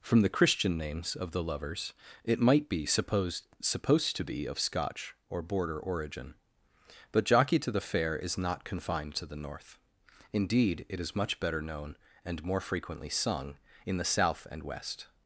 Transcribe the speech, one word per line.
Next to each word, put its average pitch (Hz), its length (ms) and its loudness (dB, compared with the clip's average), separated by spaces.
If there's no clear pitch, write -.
From 117 200 6
the 98 80 6
christian 98 480 2
names 78 380 -4
of 90 160 -6
the 87 120 0
lovers, 76 500 -4
it 113 140 2
might 135 320 6
be 78 160 -2
supposed 95 600 0
supposed - 560 0
to 85 80 -4
be 67 220 -4
of 65 120 -6
Scotch - 540 -4
or 87 140 -4
Border 85 340 -2
origin; 76 580 -6
but 110 140 4
Jockey 139 340 6
to - 120 0
the 104 100 2
Fair 82 340 0
is - 220 -4
not 90 260 -2
confined 80 540 -4
to - 100 -8
the 73 100 -10
North; 73 400 -10
indeed 101 560 2
it 87 120 -6
is 85 160 -4
much 101 240 -2
better 80 200 0
known, 78 360 -6
and 80 200 -6
more 95 160 0
frequently - 480 -6
sung, 71 480 -4
in 95 100 -2
the 85 80 -2
South 87 460 0
and 76 120 -10
West. - 440 -10